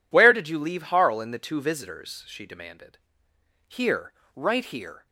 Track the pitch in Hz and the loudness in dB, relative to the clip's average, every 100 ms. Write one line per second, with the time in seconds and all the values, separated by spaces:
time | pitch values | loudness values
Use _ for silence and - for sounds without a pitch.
0 | _ 156 226 233 151 160 156 180 151 180 | _ 8 8 8 -2 -6 -6 -8 0 4
1 | 170 110 113 120 - 156 135 - 90 78 | 4 2 -6 -10 -6 -4 -4 -6 -10 -14
2 | - - - - 101 90 85 85 - _ | -14 -18 -18 -18 -16 -16 -16 -18 -20 _
3 | _ _ _ _ _ _ _ - 247 101 | _ _ _ _ _ _ _ -2 0 0
4 | - _ _ - 160 240 240 127 85 - | -4 _ _ -4 -2 -2 -4 -10 -12 -16
5 | _ | _